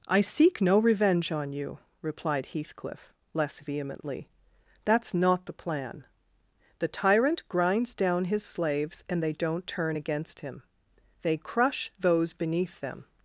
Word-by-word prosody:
"I 195 +2 +5
seek 305 - +4
no 190 +2 +7
revenge 200 -7 +4
on 145 -3 -3
you," 140 0 -6 0.2
replied 150 -3 -3
Heathcliff, 155 -1 -9 0.2
less 155 -2 -1
vehemently. 145 -2 -7 0.6
"That's 230 +1 +2
not 180 0 +3
the - - -8
plan. 145 -7 -6 0.7
The 165 - -1
tyrant 220 - +4
grinds 195 +7 +1
down 180 -3 +1
his 210 +2 -1
slaves 150 -3 -2
and 175 -2 -1
they 155 -1 0
don't 165 +3 -3
turn 160 -5 -2
against 155 0 -5
him; - - -10 0.6
they 160 -2 +1
crush 245 - 0
those 170 -2 +3
beneath 170 +2 -2
them. - - -8
175 Hz, 140 wpm, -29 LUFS, 155-195 Hz, 0.7 s, no